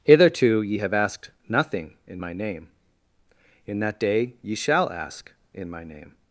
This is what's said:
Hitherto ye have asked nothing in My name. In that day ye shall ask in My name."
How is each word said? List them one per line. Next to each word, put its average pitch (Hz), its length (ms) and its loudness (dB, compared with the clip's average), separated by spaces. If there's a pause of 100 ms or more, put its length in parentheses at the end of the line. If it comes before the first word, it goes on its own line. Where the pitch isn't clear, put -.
Hitherto 147 580 6
ye 104 180 -2
have 98 160 -2
asked 104 380 -2 (180)
nothing 98 460 -4 (120)
in 92 140 -14
My 87 140 -10
name. 90 340 -10 (960)
In 104 140 -6
that 107 200 -4
day 113 420 0
ye 107 140 -6
shall 160 360 0
ask 82 400 -14 (220)
in 95 160 -12
My 85 140 -14
name." 76 340 -20 (140)